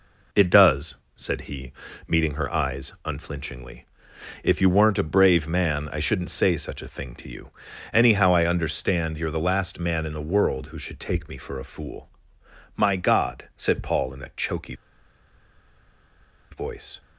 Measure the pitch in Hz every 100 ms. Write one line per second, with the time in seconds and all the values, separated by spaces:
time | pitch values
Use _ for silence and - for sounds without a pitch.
0 | _ _ _ - 92 101 92 71 - -
1 | _ - - 67 67 69 67 - - -
2 | - 82 78 69 65 82 69 67 67 -
3 | 78 69 - 71 - 67 62 58 _ _
4 | - - - - - 90 92 92 107 101
5 | 78 95 95 87 76 87 85 73 76 78
6 | - 101 85 - 98 82 - - - -
7 | 67 - 65 53 - - - - - 107
8 | 120 101 95 87 85 87 80 - - 87
9 | 82 78 80 78 87 95 95 - 87 82
10 | 80 78 78 101 87 67 69 78 - 76
11 | - 90 - 67 - 67 65 - 71 53
12 | - _ _ _ _ - - - 101 95
13 | 104 110 64 62 - - - 90 - 80
14 | 65 67 64 - - 85 - 64 _ _
15 | _ _ _ _ _ _ _ _ _ _
16 | _ _ _ _ _ - 71 52 - -
17 | _